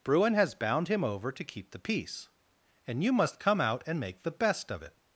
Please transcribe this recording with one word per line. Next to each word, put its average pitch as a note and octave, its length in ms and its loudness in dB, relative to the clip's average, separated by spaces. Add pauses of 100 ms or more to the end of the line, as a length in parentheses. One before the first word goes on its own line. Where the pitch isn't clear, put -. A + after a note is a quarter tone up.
Bruin F#3+ 300 4
has G3+ 220 4
bound B2+ 320 0
him G3+ 160 0
over G#2+ 280 -2
to C#3+ 120 -12
keep G#2 280 -12
the - 80 -14
peace, - 500 -6 (580)
and B2+ 160 -2
you B3+ 100 2
must F#3 260 2
come G3+ 220 2
out A#2+ 240 0
and E3 140 -4
make F#2+ 240 -6
the E3 80 -2
best - 400 -2
of F2 100 -6
it." D2 160 -18 (180)